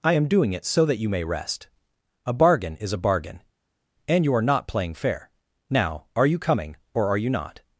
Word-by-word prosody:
I 160 +1 +4
am 150 -2 +3
doing 180 - +3
it 90 - -8
so 165 - +4
that 145 -5 0
you 110 0 -3
may 90 -4 -2
rest. 80 -2 -5 0.6
A 125 - -2
bargain 160 - +4
is 105 -1 -6
a - - -1
bargain, 90 -4 -2 0.7
and 170 +3 +3
you 140 -3 +2
are 115 - +2
not 140 +3 +2
playing 85 -3 -4
fair. 80 - -4 0.4
Now, - - -1
are 125 +3 +5
you 165 +5 +2
coming, 85 - -1 0.2
or 110 -4 +1
are 100 0 +1
you 115 +5 -2
not?" 130 - -5
115 Hz, 215 wpm, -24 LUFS, 95-150 Hz, 0.7 s, are